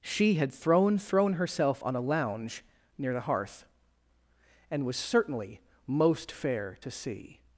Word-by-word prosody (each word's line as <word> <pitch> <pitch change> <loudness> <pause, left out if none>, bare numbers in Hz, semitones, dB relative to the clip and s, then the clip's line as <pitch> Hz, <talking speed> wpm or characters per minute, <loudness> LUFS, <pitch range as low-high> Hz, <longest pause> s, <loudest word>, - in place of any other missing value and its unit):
She 210 0 +3
had 140 -7 +1
thrown 180 +9 +4
thrown 195 0 +3
herself 170 -6 0
on 125 +1 -2
a 125 - -1
lounge 125 -5 -2 0.3
near 130 -2 -2
the 125 -1 -5
hearth, - - -3 1.1
and 145 -2 -2
was 125 0 -3
certainly 130 - 0 0.3
most 160 +4 +2
fair 105 -10 -4
to - - -10
see. - - -10
145 Hz, 145 wpm, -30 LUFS, 125-180 Hz, 1.1 s, thrown